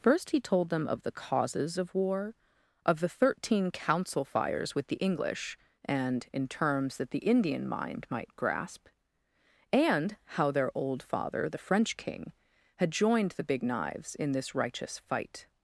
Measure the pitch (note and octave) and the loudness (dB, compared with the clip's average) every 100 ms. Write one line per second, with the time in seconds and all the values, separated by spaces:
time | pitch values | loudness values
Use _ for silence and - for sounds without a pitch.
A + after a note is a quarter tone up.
0 | A3+ D#4+ - D4 - F#3 E3+ E3 D3+ B2 | 4 4 2 -2 2 2 2 0 -2 -2
1 | - - - C3 B2 - D3 F3 F3+ F#3+ | -4 -8 -2 0 0 -2 -2 -2 -2 -2
2 | F#3+ F#3+ G#3 - _ _ _ _ - D#3+ | 0 -2 -6 -12 _ _ _ _ 0 2
3 | F3 - C4 - - G#3 F#3 - - E3 | 0 4 4 4 0 2 2 -2 0 0
4 | F#3 - C#3 A2 - - - C#3+ - - | 2 -2 0 0 0 -2 -2 -4 -4 -2
5 | F#3+ F3 - - - - _ _ - C#3 | 0 0 -2 -4 -8 -12 _ _ -4 -2
6 | B2+ B2+ - C#3 C3 - D#3 C#3 C3+ - | 0 -2 -2 -4 -4 0 0 2 -2 -4
7 | C3+ C#3+ G3+ B3 F3 C3 C3 - - - | -4 -2 4 4 4 0 -4 -4 -6 -8
8 | - B2 - - A2+ D2+ - - _ _ | -6 -6 -6 -2 -2 0 -6 -12 _ _
9 | _ _ _ _ _ _ _ A#3+ D#4+ E3+ | _ _ _ _ _ _ _ 4 4 2
10 | F3 G#3 - - D3 C#3 C3 C3+ C3+ C3 | 0 -6 -8 0 2 2 0 0 -2 -4
11 | - G2 - - - D#3+ - G3 A3+ - | -4 -4 -2 -2 -4 -6 2 4 4 -2
12 | - - - _ _ _ _ - F3 - | -8 -8 -14 _ _ _ _ -2 -2 2
13 | G#3+ A#3 F#3+ - E3 C3 A#2+ A#2 D2 - | 4 4 2 -2 -2 -2 0 -2 -2 -6
14 | - - D3 C3+ - C#3 B2 - - - | -12 -4 -2 -2 -2 -2 -2 -4 -10 -10
15 | _ B2 - - - _ | _ -4 -4 -14 -20 _